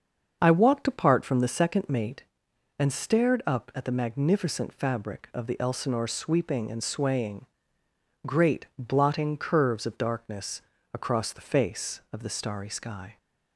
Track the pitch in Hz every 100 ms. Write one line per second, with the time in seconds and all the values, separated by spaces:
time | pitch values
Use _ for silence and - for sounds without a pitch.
0 | _ _ _ _ 170 165 233 285 - -
1 | 156 127 - 127 123 - 170 202 - 127
2 | 110 135 _ _ _ _ _ - 143 -
3 | - 220 247 254 156 127 - - - 123
4 | 120 123 143 202 - - 120 _ 139 123
5 | 104 - - 123 117 - 127 - 143 120
6 | 117 - - 165 170 131 110 113 - -
7 | 139 131 110 101 - _ _ _ _ _
8 | _ _ 139 139 170 - - - 120 139
9 | 143 151 151 147 - 160 131 110 120 -
10 | 113 117 - 101 - - _ _ _ -
11 | - 120 110 - - 143 101 - - -
12 | _ 113 113 - 113 101 98 - 123 101
13 | 95 - _ _ _